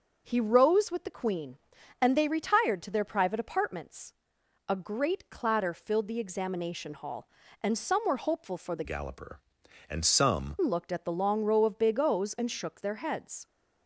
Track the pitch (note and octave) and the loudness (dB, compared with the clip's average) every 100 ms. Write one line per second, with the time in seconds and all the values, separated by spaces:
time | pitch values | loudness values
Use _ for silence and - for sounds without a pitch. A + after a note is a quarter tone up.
0 | _ _ - A#3+ G#3+ A#3+ C#4 F#4+ G#4 E4+ | _ _ -4 -2 4 6 8 6 2 -6
1 | F4 - A3+ F3+ C#3 B2+ _ - - _ | -8 -4 -2 -2 -6 -14 _ -20 -20 _
2 | B3+ C4 D4+ D#4+ - G#4 G#4 F#3 - G#3 | 4 4 2 0 2 2 2 -2 -2 -2
3 | G3+ G#3+ F#3 G#3+ A3+ F#4 G4+ F3 - - | -2 2 2 0 -2 -2 -2 -6 -10 -16
4 | - _ _ _ _ _ - F#3+ E3+ G#3+ | -20 _ _ _ _ _ -4 -4 -4 -4
5 | D4 F#4+ - - A3+ A3 F#3 E3+ - G#3+ | -2 -2 -8 -4 0 0 0 -4 -2 -2
6 | G#3 A3+ G3 F#3+ F#3 F3+ E3+ E3+ D3+ C#3+ | 0 -6 -4 -4 -4 -2 -4 -6 -10 -10
7 | C#3+ B2 - _ - - G3+ A3+ - G4 | -8 -10 -12 _ -20 -6 -2 -2 0 0
8 | A4 C4 - D#4+ - F3+ - D#3+ D#3+ D2 | 2 0 0 -2 -4 -10 -6 -6 -4 -6
9 | C#2 C2 - - _ _ _ - - D2+ | -6 -10 -14 -16 _ _ _ -20 -8 -2
10 | E2 - C#3 E2 C#2 D2 D#4+ F3 - F3 | 0 4 4 4 -2 -2 0 0 -2 -6
11 | - E3+ G3 G#3+ G#3 A3 A3 G#3 A3+ A3 | -4 -2 0 0 2 4 2 2 2 2
12 | D4+ F#3 G#3 - A#3+ - E3+ - G3+ G#3 | 0 0 -2 -2 -4 -4 -8 -6 -6 -4
13 | D#4 F#3+ - - - _ _ _ | -4 -6 -8 -16 -16 _ _ _